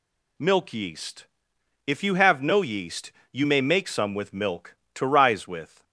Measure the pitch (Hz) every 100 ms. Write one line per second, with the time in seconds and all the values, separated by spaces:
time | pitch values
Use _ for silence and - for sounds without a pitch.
0 | _ _ _ _ 156 190 - 117 95 76
1 | - - - _ _ _ _ _ - 139
2 | 202 185 190 147 143 202 156 104 87 -
3 | - _ _ 120 143 143 131 185 190 -
4 | 104 101 101 98 101 87 - _ _ -
5 | 135 143 131 98 - 85 78 _ _